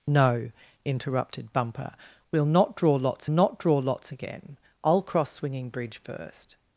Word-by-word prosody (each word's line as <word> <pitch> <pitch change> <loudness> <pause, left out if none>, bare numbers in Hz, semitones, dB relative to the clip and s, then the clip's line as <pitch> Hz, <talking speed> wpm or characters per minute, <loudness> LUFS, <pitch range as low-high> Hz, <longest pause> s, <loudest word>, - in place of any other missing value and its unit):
"No," 130 -5 +4 0.3
interrupted 130 -4 -4
Bumper, 120 -3 -3 0.4
"we'll 155 -2 +2
not 175 +7 +4
draw 155 -5 +4
lots 130 +2 -2
not 175 +6 +3
draw 155 -5 +3
lots 135 +1 -3
again. 145 +3 -12 0.3
I'll 165 +5 +5
cross 165 -6 -1
Swinging 135 -3 -6
Bridge 120 -3 -8
first." - - -13
140 Hz, 140 wpm, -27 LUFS, 130-155 Hz, 0.4 s, I'll